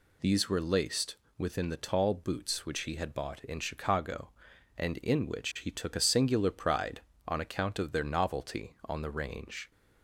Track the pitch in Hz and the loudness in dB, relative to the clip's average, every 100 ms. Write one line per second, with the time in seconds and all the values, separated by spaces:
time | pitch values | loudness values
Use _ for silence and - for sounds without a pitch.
0 | _ _ 95 98 - 90 82 92 73 - | _ _ 4 4 4 0 4 2 2 -2
1 | - - _ - 90 - 87 80 - 92 | -4 -8 _ -4 -4 0 -2 -4 0 4
2 | 101 90 95 80 - - - 73 - 78 | 4 2 -2 -2 -2 -4 -4 -6 -6 -4
3 | 82 71 71 - - 82 - - - 95 | -4 -4 -4 -8 -8 -6 -6 -2 2 2
4 | 80 - - _ - - _ - 85 82 | 2 -6 -8 _ -20 -20 _ -4 -2 0
5 | - 147 104 - - - - - - 85 | 2 2 2 -2 -4 -4 -6 -4 -4 2
6 | - 120 131 120 95 - 85 71 50 - | 4 4 4 4 2 2 2 2 0 -6
7 | _ _ - 80 - - 95 104 82 76 | _ _ -4 -4 -2 -2 0 0 0 0
8 | 73 80 90 73 - - - - - 78 | 2 2 2 0 -4 -6 -8 -14 -6 -4
9 | 76 73 71 - - - - _ _ _ | -2 -2 -4 -6 -10 -10 -12 _ _ _